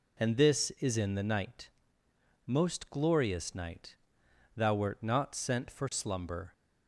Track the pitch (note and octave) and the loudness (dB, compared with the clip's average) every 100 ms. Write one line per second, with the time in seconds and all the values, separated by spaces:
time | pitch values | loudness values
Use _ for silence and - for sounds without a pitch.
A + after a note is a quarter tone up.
0 | _ _ A2+ A2+ D3+ C#3 - - C3+ A2+ | _ _ 0 6 6 6 -2 -2 -2 0
1 | G2+ G2 G2+ G#2+ F#2+ - - _ _ _ | 0 0 0 -2 -2 -12 -20 _ _ _
2 | _ _ _ _ - C3 F3 - - C#3 | _ _ _ _ -2 0 2 -2 -8 -2
3 | D#3 E3 A#2 F2+ - F#2 E2+ E2 - - | 2 4 2 -2 -4 -8 -8 -10 -18 -20
4 | _ _ _ _ _ - G#2+ G#2 G2+ - | _ _ _ _ _ 0 0 2 0 -2
5 | A2 B2+ C#3 - - B2 C3+ - - - | -2 0 -2 -6 -2 -2 -4 -8 -6 -4
6 | A2 F#2 E2+ E2+ F2 _ _ _ | -4 -4 -4 -8 -8 _ _ _